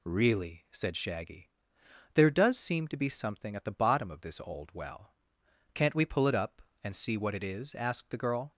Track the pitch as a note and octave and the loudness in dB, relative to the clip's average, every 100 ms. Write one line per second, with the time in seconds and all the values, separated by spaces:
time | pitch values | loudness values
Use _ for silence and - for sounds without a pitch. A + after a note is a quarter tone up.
0 | E2+ F2+ A#2 G#2+ F2 E2 _ - G2 E2+ | 0 4 4 4 -2 -10 _ -6 -4 -4
1 | - E2 E2+ - _ _ _ _ _ - | -6 -6 -10 -16 _ _ _ _ _ -20
2 | _ - D#3 D3 A3 B3+ - E3 D#3+ C#3+ | _ 6 6 6 4 4 -2 -2 -4 -4
3 | C#3 - A2 G2+ G#2+ G2+ - G2+ A2+ - | -4 -2 -6 -6 -8 -8 -8 2 2 2
4 | G2 D#2 E2+ - - C#2+ D2+ - C#2+ C2+ | -2 -8 -10 -10 -10 -10 -10 -10 -10 -12
5 | - _ _ _ _ _ _ - D3 D#3 | -20 _ _ _ _ _ _ 0 2 2
6 | D#3+ - C#3 A#2 G#2 - - _ G#2 G2+ | 0 4 2 2 -2 -8 -20 _ -8 -4
7 | - A2 G#2 G2+ G2 G2 C#3 - A#2+ A#2+ | -2 0 0 -2 -4 -6 -8 -4 -4 -4
8 | - B2 B2 A#2+ C#3+ | -8 -4 -2 -2 -4